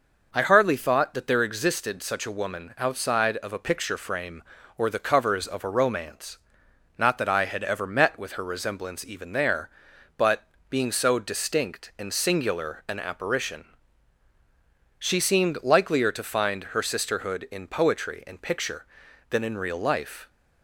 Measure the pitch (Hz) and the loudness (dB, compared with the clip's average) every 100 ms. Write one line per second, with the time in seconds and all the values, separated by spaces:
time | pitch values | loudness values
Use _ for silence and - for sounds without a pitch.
0 | _ _ _ 127 127 202 202 135 - 131 | _ _ _ -2 8 8 8 2 2 2
1 | 151 131 - 123 113 107 135 - 110 95 | 2 -2 0 2 2 0 0 0 -6 -6
2 | - 107 117 101 98 90 87 - 127 131 | -6 -6 -6 -4 -6 -6 -12 -4 -4 -2
3 | - 117 110 110 107 101 - 170 - 92 | 0 2 2 0 -8 -8 -2 -2 -2 -6
4 | - 90 87 82 - - - - 113 101 | -4 -6 -6 -14 -18 -20 -20 -2 -2 -2
5 | - 143 120 98 - 98 98 107 131 98 | 2 2 4 0 -2 -6 -2 2 2 0
6 | 78 76 - - _ _ _ _ _ - | -8 -14 -18 -18 _ _ _ _ _ 2
7 | 117 - 101 98 95 101 98 101 95 110 | 2 2 0 2 0 -4 -4 -4 -2 2
8 | 151 - 95 - 92 90 110 101 92 90 | 2 2 -10 -4 -2 -2 -4 -4 -8 -8
9 | - 95 87 113 143 82 - - - - | -12 -12 -4 0 0 0 -4 -18 -20 -20
10 | - - 110 107 _ _ _ 131 123 - | -20 2 4 4 _ _ _ 0 0 2
11 | 127 123 104 101 - 156 110 - - - | 2 2 0 -4 0 0 -2 -8 -18 -12
12 | 101 - - 175 117 85 80 - - 101 | -6 -2 2 2 2 -2 -4 -8 -8 -6
13 | 90 87 95 127 - 78 - _ _ _ | -6 -6 -2 -2 -2 -10 -16 _ _ _
14 | _ _ _ _ _ _ _ _ _ _ | _ _ _ _ _ _ _ _ _ _
15 | - 185 - 190 180 151 123 160 190 151 | -2 0 2 4 2 0 6 6 6 2
16 | 113 - 110 110 104 98 - 113 - 113 | 2 0 -4 0 0 -2 -4 -4 -2 -4
17 | - 101 98 92 - 98 92 - 160 107 | -2 -4 -4 -6 -8 -12 -10 2 2 2
18 | - 80 - 95 - - - 76 - - | -4 -10 -16 -14 -6 -4 -4 -8 -14 -20
19 | - - _ 113 113 104 92 85 117 120 | -20 -20 _ -2 -2 -4 -4 -2 0 -2
20 | 73 - - _ _ _ | -4 -14 -18 _ _ _